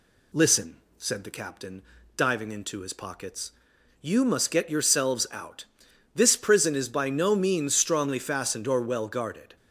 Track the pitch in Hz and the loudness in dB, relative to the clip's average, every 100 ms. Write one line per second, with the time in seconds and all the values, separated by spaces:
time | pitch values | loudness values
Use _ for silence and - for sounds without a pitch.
0 | _ _ _ 147 156 - 82 - _ _ | _ _ _ 4 4 4 0 -16 _ _
1 | - 104 98 - 98 - 95 95 - - | -6 -6 -8 -12 -12 -12 -14 -14 -18 -20
2 | - - 131 117 107 104 101 104 92 - | -16 -2 0 0 -4 -10 -10 -10 -10 -12
3 | 98 90 95 - - _ _ _ _ _ | -12 -12 -12 -10 -12 _ _ _ _ _
4 | 143 220 262 139 - 165 - 151 - 151 | 0 2 2 0 2 0 0 0 2 2
5 | 131 123 - 104 82 - - _ - _ | 2 -2 -4 -8 -14 -18 -20 _ -20 _
6 | _ 160 233 - - 208 160 139 123 139 | _ 4 4 4 4 6 6 0 -2 -2
7 | 135 139 185 208 190 180 143 - - 156 | 0 2 2 4 2 2 2 0 2 2
8 | 143 127 - 139 123 117 113 127 117 123 | 0 -2 -2 -4 -2 -4 0 0 0 -4
9 | 107 123 113 80 - - _ | -4 -4 -6 -8 -18 -20 _